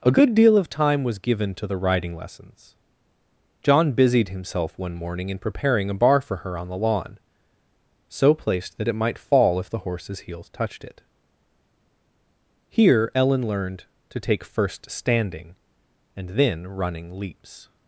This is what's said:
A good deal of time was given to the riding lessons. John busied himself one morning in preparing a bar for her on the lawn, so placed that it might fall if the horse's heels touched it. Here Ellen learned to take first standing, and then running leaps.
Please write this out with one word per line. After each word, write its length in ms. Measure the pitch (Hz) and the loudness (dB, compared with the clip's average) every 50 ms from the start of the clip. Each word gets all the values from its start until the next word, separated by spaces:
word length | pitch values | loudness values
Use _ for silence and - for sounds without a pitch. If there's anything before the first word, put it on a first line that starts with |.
| - | 2
A 80 | 127 | 4
good 240 | 131 - 285 254 | 6 6 4 6
deal 240 | 220 214 226 226 214 | 6 6 6 6 6
of 120 | 208 175 - | 4 0 -2
time 340 | - 151 151 147 147 143 | -2 0 0 2 2 0
was 160 | 135 123 110 98 | 0 -2 -4 -4
given 360 | - 120 117 101 107 98 92 | -2 -2 0 0 0 -4 -4
to 120 | - 107 | -6 -6
the 100 | 95 98 | -6 -4
riding 380 | 92 92 92 92 92 87 87 85 | -2 0 2 0 0 0 -4 -10
lessons. 640 | 82 85 85 - - 92 95 _ _ - - _ _ _ _ _ _ _ _ _ _ _ _ _ _ _ _ _ _ | -10 -12 -14 -16 -20 -20 -20 _ _ -20 -20 _ _ _ _ _ _ _ _ _ _ _ _ _ _ _ _ _ _
John 300 | - - 139 151 170 151 | 2 4 4 6 4 2
busied 360 | 120 127 127 123 123 123 107 90 | 4 4 4 6 6 2 2 0
himself 480 | 90 92 90 - - 92 82 82 _ | -4 -10 -10 -6 -4 -4 -4 -4 _
one 180 | - 92 90 87 | -6 -6 -6 -6
morning 360 | 85 85 85 87 90 92 95 | -6 -6 -6 -6 -6 -6 -6
in 80 | 98 95 | -6 -6
preparing 500 | - 113 - - - 139 127 107 98 98 | -6 -8 -6 -4 -2 0 0 0 -2 -4
a 60 | 98 | -2
bar 260 | 95 120 127 143 139 | 0 2 2 2 2
for 180 | 131 - 98 85 | 0 -4 -8 -8
her 200 | - 95 90 85 | -6 -8 -8 -6
on 100 | 90 90 | -8 -8
the 80 | 90 | -6
lawn, 420 | 95 107 113 110 95 - - - - _ _ _ _ _ _ _ _ _ _ _ _ _ _ _ _ _ | -4 -2 0 0 -2 -4 -8 -16 -20 _ _ _ _ _ _ _ _ _ _ _ _ _ _ _ _ _
so 280 | _ - - 135 143 160 | _ -2 2 4 4 4
placed 420 | - - - 95 92 - - _ | 2 0 -2 -2 -2 -4 -8 _
that 120 | - 110 113 | -4 -4 -4
it 60 | 107 | -2
might 220 | 110 110 - - | 0 -2 -2 -2
fall 420 | - _ _ 143 131 117 95 87 92 | -6 _ _ 4 4 4 4 2 0
if 120 | 92 - | -4 -6
the 180 | - - - 92 | -8 -8 -6 -6
horse's 320 | 90 87 - - 101 - | -8 -8 -10 -12 -14 -12
heels 300 | - - 85 85 87 _ | -12 -14 -14 -14 -14 _
touched 340 | - - 113 110 - - - | -6 -6 -6 -6 -6 -14 -18
it. 160 | - - - _ _ _ _ _ _ _ _ _ _ _ _ _ _ _ _ _ _ _ _ _ _ _ _ _ _ _ _ _ _ _ _ _ _ | -18 -18 -20 _ _ _ _ _ _ _ _ _ _ _ _ _ _ _ _ _ _ _ _ _ _ _ _ _ _ _ _ _ _ _ _ _ _
Here 420 | - - 226 185 131 110 110 113 _ | 2 4 6 6 6 4 2 0 _
Ellen 320 | 131 131 135 135 131 123 | 0 2 2 2 0 -2
learned 400 | 110 104 98 95 92 95 90 - _ _ _ _ _ | -2 -2 -4 -4 -6 -8 -12 -14 _ _ _ _ _
to 80 | - 117 | -10 -8
take 240 | - - 107 95 | -2 -2 -2 -2
first 480 | - - _ - 101 95 - - - - | -2 -6 _ -2 -2 -2 -2 -10 -16 -16
standing, 680 | - - _ - 117 117 110 98 87 80 82 85 90 _ _ _ _ _ _ _ _ _ _ _ _ | -16 -6 _ 0 0 0 0 -2 -6 -10 -14 -16 -20 _ _ _ _ _ _ _ _ _ _ _ _
and 140 | 101 92 87 | -12 -12 -6
then 360 | 92 117 143 120 87 80 87 | 0 0 0 0 0 -4 -8
running 500 | 92 98 95 92 87 85 82 85 85 90 | -10 -6 -4 -4 -4 -4 -8 -12 -12 -10
leaps. 520 | 98 101 92 - _ _ - - - - _ _ _ _ | -10 -10 -10 -12 _ _ -20 -20 -20 -20 _ _ _ _